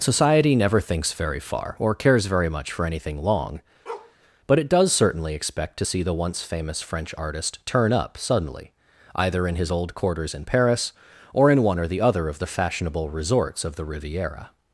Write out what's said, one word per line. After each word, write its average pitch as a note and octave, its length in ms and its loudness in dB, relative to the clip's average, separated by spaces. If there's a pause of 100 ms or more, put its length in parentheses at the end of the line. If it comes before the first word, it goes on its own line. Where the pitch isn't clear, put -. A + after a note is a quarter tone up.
Society D3+ 540 4
never G#2 260 4
thinks E2 320 -4
very D2+ 260 -4
far - 380 -8
or A2 160 0
cares B2 320 4
very F2+ 240 2
much D#2 220 -6
for E2+ 160 -2
anything D#2+ 340 -6
long, D#2+ 400 -2 (840)
but C#3 140 4
it C#3+ 100 -2
does F3+ 240 4
certainly D#2+ 400 0
expect - 440 -6
to F#2+ 80 -2
see F#2 200 -2
the F2 100 -2
once E2+ 300 -4
famous D#2+ 400 -6
French - 340 -8
artist D#2+ 480 -8
"turn A#2 280 2
up" F#2+ 240 -2
suddenly, E2+ 560 -4 (420)
either F2+ 320 0
in E2+ 80 0
his E2+ 160 -2
old F2 240 -2
quarters E2 400 -4
in E2+ 100 -10
Paris, B2 460 2 (420)
or C#3 180 6
in C#3 120 6
one F#2+ 160 2
or E2+ 80 0
the F2+ 140 -2
other G2 260 2
of D#2 140 -6
the F2+ 100 -4
fashionable E2 600 -2
resorts D#2+ 520 -2
of D#2+ 140 -6
the D#2+ 80 -6
Riviera. D2+ 680 -8 (220)